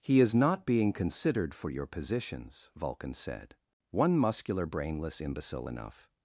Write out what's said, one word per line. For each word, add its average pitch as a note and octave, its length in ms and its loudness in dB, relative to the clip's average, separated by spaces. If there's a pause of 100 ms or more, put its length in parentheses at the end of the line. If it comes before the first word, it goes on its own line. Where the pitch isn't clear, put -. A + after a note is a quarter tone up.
"He C3+ 180 6
is A#2 140 6
not D3+ 320 4
being A2 280 4
considered F#2 600 0
for - 160 -8
your C#2 160 -4
positions," D2 880 -8
Vulcan C2+ 380 -6
said. A1 420 -10 (360)
"One E3 260 4
muscular A2 480 0
brainless D#2 560 -4
imbecile C#2 520 -6
enough." A1+ 420 -12 (140)